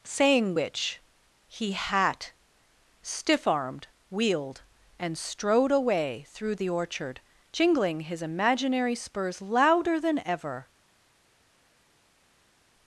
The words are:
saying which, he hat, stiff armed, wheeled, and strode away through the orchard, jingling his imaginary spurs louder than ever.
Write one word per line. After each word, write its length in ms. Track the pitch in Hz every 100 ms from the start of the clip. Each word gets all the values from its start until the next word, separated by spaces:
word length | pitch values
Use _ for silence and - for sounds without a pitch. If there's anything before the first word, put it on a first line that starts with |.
saying 520 | - - 277 269 208
which, 480 | 160 131 - - - _ _ _ _ _
he 260 | - 214
hat, 600 | 190 - 196 180 - - _ _ _ _ _ _ _
stiff 440 | - - - 294 220
armed, 400 | 151 131 139 - _ _
wheeled, 520 | 190 226 170 135 - _ _ _ -
and 200 | 175 160
strode 540 | - - 208 226 262
away 540 | 277 247 185 147 120 -
through 260 | - 214
the 140 | 208 185
orchard, 520 | 175 170 - 143 127 _ _ _
jingling 480 | - 339 302 185 160
his 220 | 156 170
imaginary 720 | 160 165 220 254 269 254 247
spurs 460 | 240 - 202 185 180
louder 580 | 196 233 294 339 339 330
than 260 | 320 302 -
ever. 420 | 175 151 127 127 _ _ _ _ _ _ _ _ _ _ _ _ _ _ _ _ _ _ _ _ _